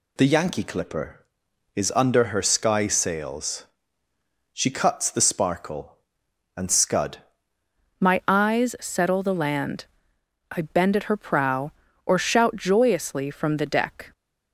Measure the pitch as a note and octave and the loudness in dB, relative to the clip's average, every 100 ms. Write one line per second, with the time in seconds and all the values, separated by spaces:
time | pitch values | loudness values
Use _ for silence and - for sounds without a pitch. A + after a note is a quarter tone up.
0 | _ - C#3 D3+ F3+ - F#2+ F#2 F2 D#2+ | _ 2 4 4 0 -4 -6 -6 -6 -6
1 | C2+ - _ _ _ _ _ - G2 - | -8 -12 _ _ _ _ _ -4 -2 2
2 | B2+ B2 A2+ G#2+ - - A2+ G#2+ G#2 - | 2 2 2 0 0 0 2 0 0 0
3 | F#2+ D#2+ C#2 D2 - - - _ _ _ | -2 -4 -8 -8 -8 -10 -14 _ _ _
4 | _ _ _ _ _ - C3 - - - | _ _ _ _ _ -4 -4 2 0 0
5 | - - - - F#2 E2+ - D2+ - _ | -4 2 2 2 -2 -2 -8 -12 -12 _
6 | _ _ _ _ _ - F#2 - - G2 | _ _ _ _ _ -10 0 0 2 0
7 | D2 - _ _ _ _ _ _ _ _ | 0 -6 _ _ _ _ _ _ _ _
8 | F#3 F#3 - G3 G#3 A3+ B3 - - - | 2 2 2 2 4 2 -2 -4 -6 -2
9 | F3 F#3+ F#3+ F#3 D3 C#3+ C#3 - - _ | 0 0 -2 -2 -2 -2 -4 -8 -14 _
10 | _ _ _ _ _ - D#3 F3 F#3 G3+ | _ _ _ _ _ -8 -2 2 2 0
11 | - G#3+ - D3+ C3+ C3 D3 _ _ _ | -2 -4 0 0 2 -2 -6 _ _ _
12 | - F3+ - A#3 A#3 G#3 F3+ G3+ B3 F3 | 0 0 2 2 2 0 0 4 4 2
13 | - C#3 C#3 - D#3 D3+ D3 F3 - - | -2 -6 -6 -4 -2 -2 0 0 -2 -8
14 | - _ _ _ _ | -20 _ _ _ _